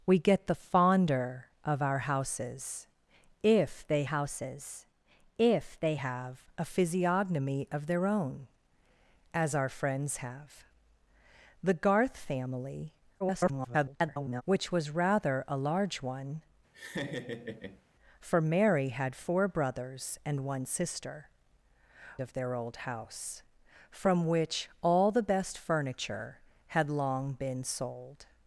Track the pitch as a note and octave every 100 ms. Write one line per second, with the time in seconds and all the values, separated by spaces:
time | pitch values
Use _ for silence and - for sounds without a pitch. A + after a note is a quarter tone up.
0 | - F#3 G3+ F#3+ - E3 - F#3 F3+ F#3+
1 | F3 C3 B2+ B2+ - _ - C#3+ C#3+ C3+
2 | C3 C3+ C3+ - A#2+ C3 - - - _
3 | _ _ _ _ G#3+ A3 D3 - - D3+
4 | C#3 D3+ C#3+ - C3 C3+ - - _ _
5 | _ _ - - A#3 F#3 - - D#3+ D3+
6 | C3 B2 B2+ B2+ - - D#3+ - F3 F#3
7 | F3 F3+ G3 D#3 C3+ C#3 C3+ D3 D3 F3
8 | F#3+ G#3 C#3 C#3 C3 _ _ _ _ _
9 | _ _ _ E3 D#3+ D3 C3 - C#3+ C3+
10 | C#3+ - B2 C3 D3 - - _ _ _
11 | _ _ _ - - _ E3+ E3+ G3+ G3+
12 | C4 - - C3+ B2+ B2+ C3+ D3 D#3 _
13 | _ _ F#3 F#3 F3+ C3+ B2+ D3+ C#3 -
14 | E3 C#3+ C#3 B2 D3+ F#3+ - F3 D3 D#3
15 | F3+ G#3 D#3 C3 - C#3 C#3 F3 G3+ -
16 | B2+ C3 C#3 D#3 _ _ _ - - E3
17 | C#3 B2+ - A#2 A2+ - F#2+ - _ _
18 | _ _ - F3 D#3+ E3+ G#3+ D#3+ C3+ A#2+
19 | C3 - - F3 G3 E3+ C3 B2 B2+ C3
20 | - - D3+ C#3+ C3+ C3+ B2+ - F3 -
21 | - D3 - _ _ _ _ _ _ -
22 | - - B2+ C3+ B2+ B2 A#2+ - - A#2
23 | A2 - - - - _ _ - - -
24 | G3 F3+ E3 E3 D#3 - - - E3+ F3
25 | G3+ A3+ G#3 F#3+ F#3 - - D#3 C#3 B2
26 | - G#2 A2+ - - _ _ E3 D3 D3
27 | C#3 C3 C#3 C3 C3+ B2+ C3 - B2 B2
28 | B2+ C#3+ - _